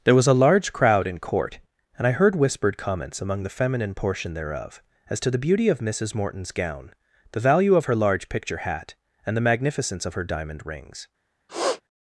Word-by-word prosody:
"There 125 - +7
was 130 -1 +7
a 130 -2 +6
large 185 +9 +5
crowd 100 -4 +4
in 90 -2 -6
court, - - -4 0.4
and 120 - 0
I - - +4
heard 195 +10 +4
whispered 135 - +1
comments 85 -9 -6
among 95 +1 -4
the 95 - -8
feminine 125 -6 -2
portion 95 -4 -4
thereof 75 -2 -8 0.3
as - - -2
to 130 - -1
the 130 - 0
beauty 190 - +2
of 175 -12 +2
Missus 110 0 -4
Morton's 100 -3 -5
gown, 80 -7 -6 0.4
the - - -3
value 185 +9 +5
of 165 -5 +3
her 120 - +1
large 100 -5 +1
picture - - -5
hat, - - -7 0.3
and 100 +3 -2
the 120 +1 +1
magnificence 120 -5 0
of 90 - -7
her 95 - -3
diamond 80 -3 -8
rings. 75 -3 -12
110 Hz, 195 wpm, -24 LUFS, 90-130 Hz, 0.4 s, There